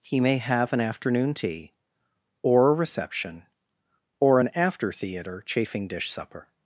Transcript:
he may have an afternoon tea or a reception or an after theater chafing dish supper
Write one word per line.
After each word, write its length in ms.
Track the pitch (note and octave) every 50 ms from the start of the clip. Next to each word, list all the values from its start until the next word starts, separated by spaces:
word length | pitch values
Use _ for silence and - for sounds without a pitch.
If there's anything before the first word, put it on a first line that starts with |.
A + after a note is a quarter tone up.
he 180 | _ - C#3+ C3
may 180 | B2+ B2+ C3+
have 360 | C3 A#2 B2 B2+ A#2+ B2 A#2+ -
an 80 | A#2+
afternoon 520 | A2+ A2 A2 - - C3 B2 A#2+ B2+ C#3+ D3
tea 400 | - - F#2 D#2+ E2 D#2+ - _ _ _ _ _ _ _ _ _ _ _ _ _ _
or 280 | - B2+ B2 B2 B2+ C#3+
a 40 | D3+
reception 720 | D#3+ E3+ D#3 - - E2 - - - - F#2 E2 E2+ F#2 _ _ _ _ _ _ _ _ _ _ _ _ _ _ _
or 200 | C#3+ C3+ C3
an 120 | B2+ B2+ - -
after 360 | F3 F3 F#3 - - - G2
theater 520 | - - - F#2+ F#2 F2+ E2+ F#2 F#2 F#2+ -
chafing 420 | - - B2 A2+ - - G#2+ G2
dish 240 | F2+ F#2 E2+ - -
supper 380 | - - D2+ _ - D2+ - _ _ _ _